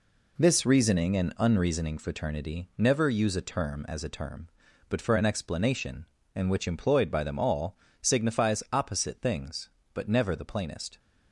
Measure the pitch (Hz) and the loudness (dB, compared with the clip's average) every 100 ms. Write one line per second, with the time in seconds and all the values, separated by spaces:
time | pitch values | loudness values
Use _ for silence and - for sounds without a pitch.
0 | _ _ _ - 170 170 120 135 110 92 | _ _ _ 2 4 4 4 4 6 4
1 | 85 98 87 - 117 107 87 80 80 78 | 4 2 0 2 4 4 4 0 -2 -4
2 | - - 78 76 76 82 92 - 113 143 | -6 -6 -4 -4 -4 -6 -8 0 2 4
3 | 156 110 107 90 - - 76 71 71 78 | 2 2 0 0 -4 -4 -4 -4 -8 -8
4 | 76 - 69 67 85 _ _ _ _ 95 | -8 -8 -8 -8 -16 _ _ _ _ -4
5 | - 107 107 - - 82 113 131 - 64 | 2 2 2 0 -4 0 0 -2 -6 -10
6 | - _ _ - 92 95 - 82 - 143 | -16 _ _ -4 0 0 -2 -2 2 2
7 | 90 78 73 71 131 73 85 - _ _ | 2 0 -2 -2 0 0 -4 -8 _ _
8 | - 127 113 113 113 107 - 135 - 104 | -2 0 0 2 0 0 -2 -2 -2 -4
9 | - - 127 85 67 - - _ _ - | -6 -4 -4 -4 -6 -12 -14 _ _ -8
10 | - 117 104 80 - 107 85 - - - | 0 2 2 -2 -4 -6 -6 -8 -14 -16
11 | _ _ _ | _ _ _